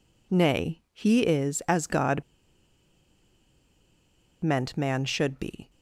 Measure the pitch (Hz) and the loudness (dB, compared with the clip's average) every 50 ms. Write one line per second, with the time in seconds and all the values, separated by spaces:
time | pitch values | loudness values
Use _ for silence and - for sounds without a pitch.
0 | _ _ _ _ _ _ 190 180 175 151 131 - - 165 160 _ _ _ _ - | _ _ _ _ _ _ 2 4 4 4 2 0 -4 -6 -8 _ _ _ _ -2
1 | - 208 226 247 - - 160 143 139 143 147 - - - 175 170 151 - - 156 | 2 2 4 4 4 2 2 2 0 -2 -4 -4 -2 0 0 0 0 -2 -2 0
2 | 135 135 139 143 - _ _ _ _ _ _ _ _ _ _ _ _ _ _ _ | 0 0 -2 -2 -6 _ _ _ _ _ _ _ _ _ _ _ _ _ _ _
3 | _ _ _ _ _ _ _ _ _ _ _ _ _ _ _ _ _ _ _ _ | _ _ _ _ _ _ _ _ _ _ _ _ _ _ _ _ _ _ _ _
4 | _ _ _ _ _ _ _ _ - 160 147 131 131 - - 151 143 135 131 131 | _ _ _ _ _ _ _ _ -2 0 0 0 -2 -4 -4 -4 -2 -2 -2 -2
5 | 135 131 - - 160 135 135 _ - - - - - _ _ _ | -2 -4 -2 -2 -2 -2 -2 _ -10 -10 -10 -14 -20 _ _ _